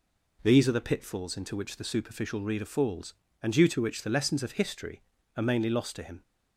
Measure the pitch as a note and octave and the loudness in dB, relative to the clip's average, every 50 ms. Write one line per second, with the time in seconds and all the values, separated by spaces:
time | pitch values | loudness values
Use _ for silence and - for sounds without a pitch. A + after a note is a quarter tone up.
0 | _ _ _ _ _ _ _ _ - G#2+ B2 C3+ B2 C3 A#2 A#2+ - - C3+ - | _ _ _ _ _ _ _ _ 4 8 8 8 8 6 0 0 0 -2 -4 -4
1 | - - - G2 F2+ F2 - G2+ F#2 - - G2+ G2 - - - - - - A2+ | -4 -8 -8 -8 -6 -6 -8 -8 -8 -6 -6 -6 -6 -6 -8 -10 -8 -2 -2 -2
2 | G#2+ - A2 - A2+ - - G#2 G2+ G#2 A2 G#2 G2+ - - D3 C#3+ A2+ F#2 E2 | -2 -4 -8 -6 -6 -4 -4 -4 -4 -4 -4 -4 -6 -4 0 0 0 0 0 -6
3 | F2 - - _ _ _ _ _ - A#2 G#2 C#3+ F3 E3 - C3+ A#2 A2 - - | -10 -14 -18 _ _ _ _ _ -4 0 6 6 6 6 6 0 -2 -2 -2 -4
4 | - G#2+ A2+ C#3+ C#3 - D#3 C#3 B2+ A2+ - - G3 - - - - E2 E2 - | -4 -2 -2 0 0 0 -2 -2 -4 -4 -2 -2 -2 -2 -2 -10 -10 -12 -12 -14
5 | _ _ _ _ _ _ _ - A2 B2 B2 A#2+ A2 A2+ A#2 A#2+ A2+ - - - | _ _ _ _ _ _ _ -2 0 2 2 2 2 2 0 0 -2 -4 -10 -12
6 | F2 - F2 F2 _ _ _ _ _ _ _ | -12 -12 -14 -16 _ _ _ _ _ _ _